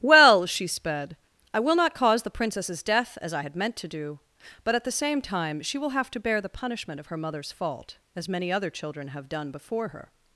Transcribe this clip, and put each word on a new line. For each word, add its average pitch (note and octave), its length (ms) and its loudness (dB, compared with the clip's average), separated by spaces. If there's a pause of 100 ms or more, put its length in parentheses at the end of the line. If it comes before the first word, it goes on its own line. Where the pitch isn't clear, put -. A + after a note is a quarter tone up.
'Well,' B3 460 10
she - 180 -4
sped, D3+ 500 -6 (380)
'I G#3+ 60 0
will D4 160 4
not - 200 2
cause A#3 280 4
the G#3 80 -6
princess's G3 520 -4
death, A3+ 380 0
as E3 140 -6
I D3 80 -2
had C#3+ 160 -8
meant G#3+ 220 -2
to E3+ 100 -10
do, D3+ 320 -8 (440)
but A#3 120 2
at A#3 80 0
the B3 80 -2
same D4 300 0
time D#3+ 400 -4
she - 160 -6
will C#4+ 120 -4
have C4 220 -2
to A#3+ 80 -6
bear G#3+ 200 0
the G3 100 -8
punishment A3 500 -8
of D3 80 -16
her E3 100 -8
mother's D#3 340 -8
fault, - 460 -8 (180)
as E3+ 140 -8
many F3+ 220 -2
other G3 180 -2
children D3 400 -10
have C3+ 180 -12
done D3+ 220 -6
before G#3 400 -6
her. - 240 -14 (240)